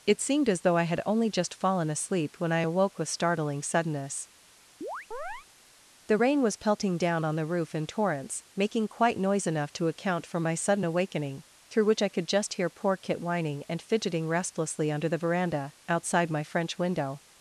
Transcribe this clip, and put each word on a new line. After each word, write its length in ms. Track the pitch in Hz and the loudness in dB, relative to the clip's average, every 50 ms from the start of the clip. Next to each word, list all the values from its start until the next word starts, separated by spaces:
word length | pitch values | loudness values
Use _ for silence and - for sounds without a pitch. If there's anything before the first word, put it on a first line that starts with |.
| _ | _
It 120 | - 208 - | 2 2 2
seemed 300 | - - 269 302 285 233 | 2 0 2 4 4 4
as 120 | 185 170 | 2 4
though 160 | - 185 170 | 4 4 4
I 60 | 170 170 | 4 4
had 180 | 160 175 - - | 2 0 0 0
only 240 | - 214 226 226 220 | 2 2 2 2 2
just 240 | - 185 175 - - | 2 0 -2 -2 -4
fallen 380 | - - 185 190 180 160 156 | -2 0 0 2 2 0 0
asleep 480 | 151 - - - 196 180 151 139 - - | 0 -2 -2 0 0 0 0 -2 -2 -4
when 120 | 175 165 | -2 0
I 100 | 165 165 | 0 2
awoke 380 | 165 160 165 185 196 196 - - | 0 0 2 2 2 2 0 -4
with 120 | 156 - | -4 -4
startling 520 | - - 180 170 175 160 156 147 143 143 | -2 0 0 0 2 0 0 -2 -2 -4
suddenness. 680 | 143 - - 170 165 165 151 139 139 139 - - - - - - - - - - - - - - 320 523 - 1077 1077 - 440 508 622 719 855 1047 1077 - - - - - - - - - - - - | -4 0 0 0 0 0 -2 -4 -4 -6 -8 -10 -10 -12 -18 -20 -20 -20 -20 -20 -20 -20 -16 -12 -10 -8 -8 -10 -10 -10 -10 -8 -8 -10 -10 -12 -16 -20 -20 -20 -20 -20 -20 -20 -20 -20 -20 -20 -2
The 100 | - 214 | 0 2
rain 260 | 208 233 262 294 294 | 2 4 2 4 2
was 160 | 254 214 - | 2 0 0
pelting 420 | - - 214 208 - - 196 175 160 | 0 0 0 0 2 2 0 0 2
down 260 | 180 175 170 165 156 | 2 0 2 0 0
on 120 | 156 151 | 0 0
the 120 | 165 160 151 | -2 -2 -2
roof 260 | 175 175 160 - - | -2 -2 -2 -2 -4
in 120 | 160 156 - | -6 -6 -4
torrents, 560 | - - 214 190 151 139 135 - - - - - - | -2 0 0 0 0 -2 -6 -8 -10 -10 -10 -10 -2
making 340 | 190 196 214 - 233 214 202 | -2 -2 0 0 0 -2 -2
quite 300 | - - 233 240 - - | 0 2 2 2 2 2
noise 280 | 190 190 202 202 - | 0 2 2 2 0
enough 260 | 175 160 156 147 143 - | 0 0 0 -2 -4 -4
to 140 | - 170 165 | -2 -2 -2
account 380 | 151 - - 202 180 165 - | -2 -2 -2 -2 -2 -2 -4
for 140 | - - 170 | -4 -4 -2
my 140 | 165 165 165 | 0 0 -2
sudden 320 | 160 - - 202 202 180 | 0 2 0 2 2 0
awakening, 600 | 170 160 180 185 - - 165 147 139 135 139 - - - - - - | 0 0 0 -2 0 -2 -4 -4 -4 -8 -12 -16 -20 -20 -20 -20 -2
through 160 | - 226 214 | 2 4 4
which 160 | 208 220 - | 4 4 4
I 60 | 214 196 | 2 0
could 200 | - 196 170 - | 0 -2 -2 0
just 260 | - 196 208 - - | 0 0 0 0 -4
hear 140 | - 180 165 | -2 -2 -2
poor 280 | - - - 196 190 | -4 -2 0 0 0
Kit 240 | - - - 107 - | 0 -2 -4 -4 -2
whining 440 | - 170 175 175 165 151 143 143 - - | -2 -2 -2 -2 -2 -2 -4 -6 -6 -6
and 140 | 170 165 | -6 -6
fidgeting 460 | - - 226 226 - 202 170 165 160 160 | -2 -2 -2 0 0 -2 -2 -2 0 0
restlessly 640 | 165 170 185 - - - 160 151 - - 160 151 | 0 0 -2 -2 -4 -4 -4 -4 -2 -2 0 0
under 160 | 147 147 160 160 | 0 0 0 0
the 100 | 170 156 | -2 0
veranda, 560 | 170 170 170 180 180 175 160 147 139 147 - - - - | 0 0 2 2 0 0 -2 -2 -4 -6 -12 -16 -4 -2
outside 400 | 170 170 - - - 175 175 165 | -2 -2 0 2 2 2 2 2
my 140 | 156 151 | 0 -4
French 340 | 151 - - 170 170 165 - | -4 -2 -2 -2 -2 -2 -2
window. 460 | - 175 180 185 160 143 135 135 147 - - - - | -2 -2 0 0 -2 -2 -4 -6 -10 -14 -20 -20 -20